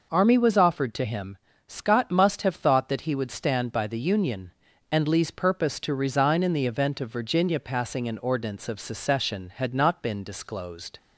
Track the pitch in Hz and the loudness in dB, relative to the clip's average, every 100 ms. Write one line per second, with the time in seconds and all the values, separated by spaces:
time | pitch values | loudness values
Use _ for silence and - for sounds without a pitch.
0 | _ 165 208 247 233 202 175 - 131 - | _ 2 6 6 4 6 4 4 -4 -2
1 | 117 110 95 98 _ _ _ - - 220 | -4 -4 -8 -14 _ _ _ -6 2 2
2 | 247 180 196 - 196 - 151 131 - 135 | 2 4 4 2 -2 2 4 4 2 -4
3 | 160 139 127 - 151 127 123 113 107 113 | -2 -4 -4 -4 -2 0 0 -2 -2 -4
4 | 147 208 170 98 90 _ _ _ _ 156 | 0 0 0 -4 -10 _ _ _ _ 0
5 | 147 165 165 - 185 185 151 - - 135 | 2 2 0 0 -2 0 -2 -2 -6 -2
6 | 135 139 139 160 180 160 123 117 143 139 | 0 2 2 2 2 0 0 0 -2 -2
7 | 120 120 113 165 180 156 - 127 120 131 | -6 -6 0 0 2 -2 -2 -4 -4 -4
8 | 120 113 123 127 110 101 - 107 - - | -4 -4 -2 -2 -2 -6 -8 -8 -8 -6
9 | - 135 - 98 92 - 127 131 151 175 | -2 -2 -2 -6 -10 -6 -4 2 2 0
10 | 120 101 98 95 - 101 90 85 - - | -4 -4 -6 -12 -8 -8 -8 -12 -16 -18
11 | _ | _